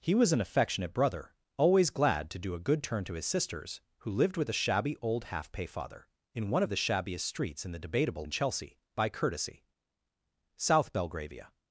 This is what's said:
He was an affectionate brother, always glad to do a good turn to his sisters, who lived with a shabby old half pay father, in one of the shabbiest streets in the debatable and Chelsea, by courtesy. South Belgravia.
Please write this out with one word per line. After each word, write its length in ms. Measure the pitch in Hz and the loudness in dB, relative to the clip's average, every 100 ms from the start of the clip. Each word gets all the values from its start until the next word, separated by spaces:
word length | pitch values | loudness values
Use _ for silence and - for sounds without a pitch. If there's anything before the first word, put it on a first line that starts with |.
He 120 | - | 2
was 180 | 214 214 | 4 6
an 80 | 147 | 4
affectionate 540 | 95 - 117 - 87 | 4 2 2 0 -2
brother, 400 | 117 135 80 - _ _ - | 0 0 0 -10 _ _ 2
always 340 | 160 190 175 | 6 6 4
glad 400 | - 143 76 76 | 4 2 2 -2
to 80 | 92 | -6
do 160 | 92 | -4
a 40 | 87 | -2
good 220 | 90 151 | 0 0
turn 220 | - 110 | 0 -4
to 100 | 95 | -2
his 140 | 82 - | -4 -2
sisters, 540 | 185 - 78 - - _ _ | -2 -2 -6 -8 -14 _ _
who 100 | 117 | -4
lived 260 | 101 185 | 2 2
with 140 | 180 135 | 2 -2
a 100 | - | -2
shabby 380 | - 101 127 - | 2 2 0 -4
old 280 | 113 117 | -2 -2
half 260 | - 82 - | -2 -8 -6
pay 160 | - 87 | -8 -8
father, 400 | - 64 - _ _ _ | -8 -10 -12 _ _ _
in 160 | 120 104 | -6 0
one 140 | 139 | 0
of 80 | 196 | 0
the 80 | 98 | -2
shabbiest 480 | - 98 92 87 | 0 -2 -2 -6
streets 400 | - - 110 73 | -6 -4 -6 -4
in 80 | 92 | -8
the 100 | 85 | -8
debatable 420 | 80 117 143 80 | -2 0 0 -2
and 100 | 78 | -6
Chelsea, 460 | - 139 - - _ _ - | -2 -2 -4 -10 _ _ -2
by 140 | 110 | -2
courtesy. 540 | - 139 85 - - _ _ _ _ _ _ _ _ _ _ | 0 -2 -2 -8 -10 _ _ _ _ _ _ _ _ _ _
South 380 | - 160 139 | 4 4 4
Belgravia. 580 | 98 87 82 76 62 - _ _ | -2 -2 -4 -8 -12 -18 _ _